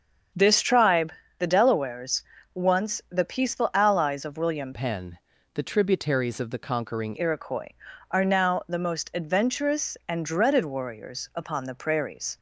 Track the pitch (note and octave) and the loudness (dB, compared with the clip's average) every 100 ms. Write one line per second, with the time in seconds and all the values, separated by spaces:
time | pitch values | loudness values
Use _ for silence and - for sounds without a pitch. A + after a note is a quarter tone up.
0 | _ _ _ F3 G3+ G#3 - B3 G#3+ E3+ | _ _ _ 4 4 4 4 6 6 6
1 | E3 - _ _ F3 F#3 B3+ F3+ C3+ B2 | 2 -6 _ _ 2 6 6 4 0 -6
2 | C3 - _ - _ F3+ F3+ F#3 G#3 - | -6 -8 _ -20 _ 0 2 2 0 -8
3 | _ F3 F3 - C4 - A#3+ G3 G#3 F#3+ | _ -2 -2 -2 -4 -2 -2 4 4 4
4 | D3 C#3+ D3+ D3 E3 D#3 C3+ B2 B2+ G2 | 0 -2 -8 -4 -2 -2 -6 -4 -4 -4
5 | F2+ F2 _ _ _ - C#3 G#3 F#3+ F#3+ | -6 -14 _ _ _ -8 -2 0 2 0
6 | D3+ C3+ B2 A2 A#2 A#2+ - A#2+ A2+ A2+ | 2 0 0 -4 -6 -6 -4 -4 -2 -4
7 | G#2+ A2 E3+ D#3 - B2+ - _ - - | -4 -2 -2 -4 -6 -8 -8 _ -20 -20
8 | - F#3 F#3+ F#3+ F#3 F3+ - F3 F3 E3 | -4 0 2 2 2 0 -4 -4 -2 -4
9 | - F3 D#3 F#3 B3 - C#4+ D4 - - | -6 -8 0 0 0 0 -2 -2 -4 -10
10 | - E3+ D#3 E3 A#3+ C#4+ D#3+ C3+ B2+ A2 | -6 -4 -2 2 2 2 0 -4 -6 -8
11 | - B2 - - - C#3+ C3 B2+ D#3+ D#3 | -12 -12 -10 -12 -6 -6 -6 -6 -2 0
12 | B2 C#2+ - - | -2 -6 -10 -10